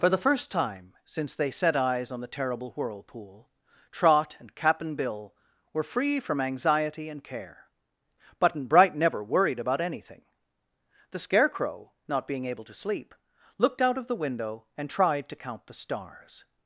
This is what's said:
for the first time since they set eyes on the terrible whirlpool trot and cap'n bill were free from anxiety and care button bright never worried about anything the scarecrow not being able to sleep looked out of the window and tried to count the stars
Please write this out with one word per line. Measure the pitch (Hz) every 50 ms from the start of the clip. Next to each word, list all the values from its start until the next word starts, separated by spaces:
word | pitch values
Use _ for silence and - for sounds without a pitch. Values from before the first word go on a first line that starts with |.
for | - 180
the | 185 180 -
first | 269 285 247 - -
time | - 180 135 113 98 92 90 92 _ _ _
since | - - 165 151 135 -
they | - 147 139
set | 131 - 185 170 151
eyes | 139 131 127 127 123 123 120
on | 127 120
the | 123 120 -
terrible | 143 135 127 123 120 123 123
whirlpool | - 147 139 117 107 98 98 - - 120 104 98 95 107 120 _ _ _ _ _ _ _ _ _
trot | - - 180 165 151 151 151 - - -
and | 135 110 _
cap'n | - - 156 160 - 165 160 151
bill | 135 135 123 107 104 104 98 _ _ _ _ _ _ _ _ _
were | 156 151
free | - - 240 277 285 285 277
from | - - 151 143
anxiety | 131 131 131 123 - 165 151 156 151 151 - - 156
and | 156 151 147 -
care | - 131 113 95 87 - - - _ _ _ _ _ _ _ _ _ _ _ _ - _ _
button | 180 165 - 156 135
bright | 113 147 175 196 175 -
never | 147 160 165 127 107 104
worried | 104 135 180 196 165 127 110
about | 113 123 135 143
anything | 170 180 156 117 - - 95 - _ _ _ _ _ _ _ _ _ _ _ _ _ _ _ _ _ _
the | - 175
scarecrow | - - 180 208 277 294 - - 139 95 87 92 101 _ _ _ _
not | - 143 135 123
being | - 139 131 127
able | 127 123 - 110
to | - 104
sleep | - - 196 214 160 - _ - _ _ _ _ _ _ _ _ -
looked | 208 - - -
out | 254 254 247
of | 262 233
the | - 247
window | 190 156 139 127 113 113 107 110 113 _ _ _
and | - 143 143
tried | - - 190 170 147 143 135 -
to | 143
count | _ - 131 113 107 _
the | - 120 -
stars | - - 135 107 95 85 - - - - - - - _ _ _ _